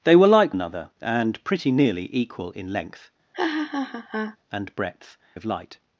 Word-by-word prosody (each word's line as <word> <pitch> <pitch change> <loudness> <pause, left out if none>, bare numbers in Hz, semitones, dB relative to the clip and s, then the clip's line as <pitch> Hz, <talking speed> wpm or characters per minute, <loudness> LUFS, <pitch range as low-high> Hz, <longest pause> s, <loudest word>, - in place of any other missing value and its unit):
They 165 +1 +9
were 190 +3 +11
like 215 - +7
another, 90 -3 -5
and 115 -1 -1
pretty 165 -8 0
nearly 120 -10 +3
equal 105 -8 -4
in 95 -1 -10
length, 100 - -7 1.4
and 100 -1 -7
breadth, 95 -4 -7 0.2
of - - -16
Light. - - -6
115 Hz, 140 wpm, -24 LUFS, 95-150 Hz, 1.4 s, were